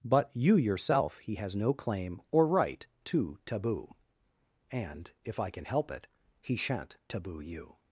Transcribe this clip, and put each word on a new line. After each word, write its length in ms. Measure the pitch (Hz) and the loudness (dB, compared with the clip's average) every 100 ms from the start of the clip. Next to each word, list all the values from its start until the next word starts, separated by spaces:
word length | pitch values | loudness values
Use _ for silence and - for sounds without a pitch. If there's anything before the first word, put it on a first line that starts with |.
But 280 | 120 135 - | 6 4 4
YOU 220 | 120 139 | 2 6
yourself 640 | 208 110 92 - 139 76 - | 6 4 2 2 2 2 -6
he 160 | - | -8
has 200 | 104 101 | -6 -4
no 200 | 101 113 | 0 0
claim 480 | 139 - 98 90 113 _ | 0 -2 -2 -4 -8 _
or 160 | 160 156 | 4 4
right 400 | 180 90 65 - _ | 4 2 -4 -16 _
to 340 | - 165 87 73 | -2 0 -2 -6
taboo; 500 | - 110 113 92 - - _ _ _ _ _ _ _ | -6 -4 -2 -4 -8 -20 _ _ _ _ _ _ _
and 400 | 127 92 73 - _ | -8 -8 -10 -14 _
if 140 | - 110 | -8 -6
I 120 | 95 | -6
can 160 | - 76 | -6 -2
help 240 | 139 151 | -2 -2
it, 160 | 65 - _ _ _ | -10 -14 _ _ _
he 160 | - 123 | -4 -2
shan't 400 | - 120 - - _ | 0 -4 -4 -16 _
taboo 320 | 101 90 80 | -8 -8 -10
you. 380 | 76 82 64 - _ | -10 -10 -12 -20 _